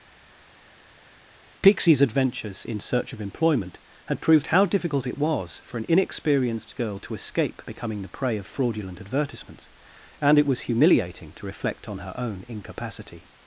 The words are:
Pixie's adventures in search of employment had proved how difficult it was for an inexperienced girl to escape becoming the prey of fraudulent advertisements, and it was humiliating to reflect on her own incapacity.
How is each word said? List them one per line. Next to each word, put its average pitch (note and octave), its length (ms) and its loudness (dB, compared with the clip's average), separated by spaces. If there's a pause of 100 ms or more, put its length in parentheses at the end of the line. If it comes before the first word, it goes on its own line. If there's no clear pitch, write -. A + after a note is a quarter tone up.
(1600)
Pixie's F3 400 6
adventures B2 640 0
in A2+ 140 -4
search - 340 -2
of G#2+ 80 -10
employment G#2+ 600 0 (260)
had C#3 140 -4
proved D#3+ 280 4
how F#3+ 160 4
difficult E3+ 420 0
it B2+ 120 -4
was C#3 480 -2
for - 100 -10
an A2+ 120 -4
inexperienced C#3 880 0
girl G#2 240 -4
to - 160 -6
escape - 500 -4
becoming A2 380 -6
the F2+ 60 -10
prey A#2+ 280 -2
of G2 80 -4
fraudulent G#2 560 -4
advertisements, A2+ 680 -6 (520)
and D3 160 6
it D3 100 6
was C3+ 140 2
humiliating A2+ 720 2
to - 140 -10
reflect - 420 -6
on G2+ 120 -8
her F#2 180 -10
own G#2+ 320 -6
incapacity. G#2+ 800 -10 (180)